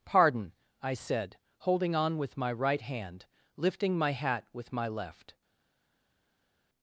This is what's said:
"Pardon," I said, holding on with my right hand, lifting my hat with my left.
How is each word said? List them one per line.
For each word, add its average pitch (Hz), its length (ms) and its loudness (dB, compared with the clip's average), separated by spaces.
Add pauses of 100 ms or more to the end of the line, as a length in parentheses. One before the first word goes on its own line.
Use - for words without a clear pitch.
"Pardon," 127 500 4 (280)
I 131 140 -2
said, 110 420 -4 (220)
holding 180 340 0
on 160 240 2
with 143 180 -4
my 123 160 -2
right 135 300 0
hand, 107 460 -10 (280)
lifting 185 440 0
my 147 140 2
hat 127 380 -2
with - 220 -10
my 120 140 -2
left. 104 480 -8 (1500)